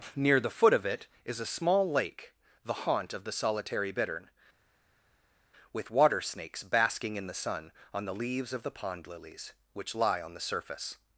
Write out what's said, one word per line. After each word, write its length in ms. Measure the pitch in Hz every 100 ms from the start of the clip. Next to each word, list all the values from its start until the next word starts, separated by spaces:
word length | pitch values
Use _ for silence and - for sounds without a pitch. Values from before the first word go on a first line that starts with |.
| -
Near 240 | 139 143 139
the 100 | 113
foot 240 | - 226
of 100 | 131
it 220 | 98 110 - _
is 140 | - 117
a 60 |
small 460 | 113 - 170 196 190
lake, 420 | 143 90 - - _ _ _
the 240 | 117 113 -
haunt 240 | 123 92
of 100 | 101
the 80 | 107
solitary 600 | - 113 107 101 110 98
bittern, 400 | 98 101 82 90 _ _ _ _ _ _ _ _ _ _ _ _ - -
with 160 | 113 -
water 320 | 113 147 101
snakes 420 | - 95 82 -
basking 540 | 92 117 113 - 110 104
in 80 | 95
the 80 |
sun 400 | 87 - 90 78 _ -
on 120 | 101 101
the 100 | 98
leaves 380 | 120 127 127
of 80 | 127
the 100 | 139
pond 340 | - 98 90 85
lilies 460 | 85 80 - - _ _
which 220 | 101 - 113
lie 260 | 110 90
on 120 | 82
the 60 | 85
surface. 560 | - 92 - 76 - - _